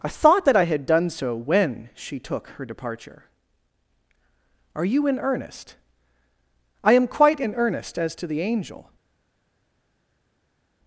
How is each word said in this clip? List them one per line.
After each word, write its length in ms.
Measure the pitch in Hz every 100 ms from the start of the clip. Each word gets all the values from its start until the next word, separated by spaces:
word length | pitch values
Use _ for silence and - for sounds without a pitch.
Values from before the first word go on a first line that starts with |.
I 60 | 151
thought 360 | - 311 381
that 100 | 320
I 100 | 220
had 200 | 170 151
done 240 | 135 165 175
so 260 | - 131
when 540 | 117 123 190 165 107 113
she 240 | - - 135
took 300 | - 131 -
her 160 | -
departure." 600 | 123 110 123 113 - - _ _ _ _ _ _ _ _ _ _ _ _ _ _ _
"Are 120 | - 180
you 200 | 269 285
in 140 | 262
earnest?" 560 | 254 226 - - - - _ _ _ _ _ _ _ _ _ _
"I 120 | 208
am 120 | 247 247
quite 360 | - 294 302
in 120 | 233
earnest 440 | 233 233 135 - -
as 180 | 165 -
to 120 | 160
the 120 | 151
angel. 500 | 196 233 131 82 - _ _ _ _ _ _ _ _ _ _ _ _ _ _ _ _ _ _ _